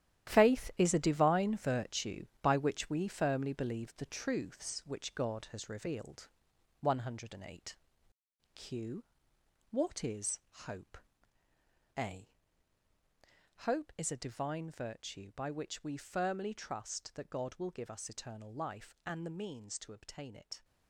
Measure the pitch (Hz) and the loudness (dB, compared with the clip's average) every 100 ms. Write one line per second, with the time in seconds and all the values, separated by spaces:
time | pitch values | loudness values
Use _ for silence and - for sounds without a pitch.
0 | _ _ - 220 220 262 - - 175 170 | _ _ 6 10 10 8 0 4 6 6
1 | 156 151 151 180 202 214 139 123 - - | 4 8 8 8 4 0 2 2 0 -4
2 | 113 - - _ 139 139 143 - - 151 | -4 -6 -10 _ 6 6 4 2 -2 0
3 | 190 - 147 135 139 139 123 113 120 - | 0 2 4 4 0 0 -2 -2 -6 -8
4 | 143 - - 233 - - - - - 139 | -8 -4 0 0 -2 -8 -8 -8 -6 -6
5 | - - 120 110 - 107 - 107 175 123 | -6 -2 0 -2 -8 -10 -8 -6 -4 -4
6 | - 143 - _ _ _ _ _ 147 131 | -6 -14 -20 _ _ _ _ _ 2 2
7 | 123 113 117 98 95 87 - - _ _ | 0 -6 -8 -10 -10 -10 -12 -14 _ _
8 | _ _ _ _ _ - - 123 113 170 | _ _ _ _ _ -18 -6 -4 -4 -6
9 | - _ _ _ _ _ _ 233 302 - | -10 _ _ _ _ _ _ 2 2 0
10 | 131 104 104 - _ - - 98 - - | -2 -2 -4 -6 _ -12 -8 -8 -8 -20
11 | _ _ _ _ _ _ _ _ _ - | _ _ _ _ _ _ _ _ _ -4
12 | 110 95 104 _ _ _ _ _ _ _ | -4 -6 -16 _ _ _ _ _ _ _
13 | _ _ - _ _ - - 277 302 - | _ _ -20 _ _ -4 0 0 -2 -6
14 | 160 135 131 117 143 160 160 151 120 113 | -4 -4 -6 -2 -2 -2 -6 -6 -6 -6
15 | - - 98 - 139 151 - - 151 143 | -10 -10 -12 -6 -4 -4 -6 -6 -6 -6
16 | - 185 185 190 202 220 - 110 - - | -4 0 0 0 -4 -6 -6 -8 -6 -10
17 | - - 135 139 127 - 180 151 117 113 | -8 -10 -6 -4 -4 -4 -6 -4 -8 -8
18 | - - 127 107 107 123 156 104 - - | -10 -10 -10 -10 -10 -6 -6 -6 -14 -12
19 | - 165 170 165 208 127 104 - - 104 | -8 -4 -4 -4 -6 -8 -8 -10 -10 -12
20 | - - 139 104 - - _ _ | -12 -12 -12 -12 -14 -16 _ _